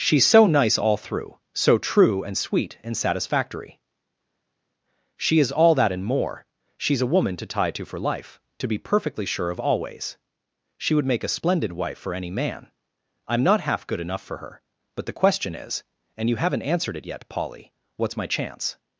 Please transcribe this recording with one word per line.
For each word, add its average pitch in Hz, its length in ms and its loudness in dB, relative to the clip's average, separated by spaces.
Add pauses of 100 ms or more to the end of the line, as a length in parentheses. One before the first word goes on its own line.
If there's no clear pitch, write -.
She's 139 220 4
so 220 220 8
nice 139 320 4
all 107 180 2
through, - 400 -6 (160)
so - 240 4
true 107 460 4
and 98 120 -6
sweet - 460 -2
and 117 160 -6
satisfactory." 92 800 -4 (1400)
"She - 220 0
is 123 120 2
all 165 240 4
that 113 160 4
and 92 140 -4
more; 107 400 -2 (320)
she's 127 240 -2
a 123 120 0
woman 110 240 2
to 104 100 -8
tie 92 240 0
to - 160 -8
for 85 120 -10
life, 104 400 -6 (200)
to 123 80 -2
be 110 100 0
perfectly 143 480 -2
sure 90 240 -4
of 90 100 -4
always. 92 600 -4 (580)
She - 160 -4
would 147 140 2
make 120 180 0
a - 140 -4
splendid 156 340 0
wife 85 280 -4
for 92 140 -6
any 90 180 -4
man. 107 380 -6 (600)
I'm 120 160 2
not 190 160 4
half 131 260 -2
good 92 140 -4
enough 90 220 -4
for - 160 -10
her; - 220 -14 (360)
but 101 100 -6
the - 140 -8
question 185 340 2
is, 64 300 -10 (320)
and 113 120 -2
you 120 60 2
haven't 139 280 -2
answered 123 340 -2
it 73 100 -8
yet, 78 220 -10
Polly, 67 420 -6 (240)
what's 113 220 -2
my 95 100 -4
chance?" - 500 -6 (240)